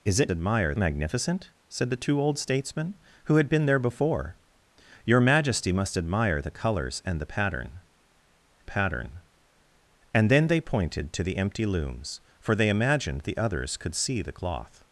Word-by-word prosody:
"Is 100 -3 +2
it - - +3
admire 95 -2 0
magnificent?" 105 - -1 0.2
said 125 - -3
the 130 - 0
two 140 +3 0
old 145 0 +1
statesmen 145 +6 -2 0.3
who 155 -1 +4
had 155 -4 +4
been 155 -1 +3
there 135 -1 +5
before. 125 - -1 0.7
"Your 120 +2 +6
Majesty 125 - +4
must 95 0 -1
admire 95 -3 0
the - - -8
colours 90 - -3
and 85 -4 -4
the 75 - -6
pattern 60 +8 -4 0.8
pattern." - - -3 0.9
And 110 -2 +5
then 150 +4 +6
they 170 -1 +4
pointed 85 - -3
to 95 - -2
the 95 +2 -4
empty 100 +4 -1
looms, 75 - -4 0.2
for 110 - +1
they 110 -2 +4
imagined 115 - +1
the - - -6
others 90 - -2
could - - -8
see - - 0
the - - -9
cloth. - - -8
110 Hz, 165 wpm, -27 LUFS, 85-135 Hz, 0.9 s, Your